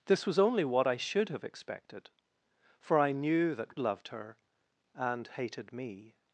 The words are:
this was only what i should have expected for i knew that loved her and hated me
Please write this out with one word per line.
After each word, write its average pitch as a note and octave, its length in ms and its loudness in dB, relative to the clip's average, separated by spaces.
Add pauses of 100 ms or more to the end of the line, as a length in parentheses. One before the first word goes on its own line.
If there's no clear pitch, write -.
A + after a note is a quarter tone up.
this G3 180 4
was F3+ 140 2
only G#3 260 4
what B2+ 220 2
i B2 100 2
should G#3 320 -2
have C3+ 140 -6
expected - 640 -12 (720)
for - 180 2
i C#3+ 140 4
knew D#3 420 0
that A2 240 -8
loved A2+ 300 -2
her A2 300 -12 (580)
and B2 320 -4
hated A#2+ 460 -8
me A2+ 400 -12 (200)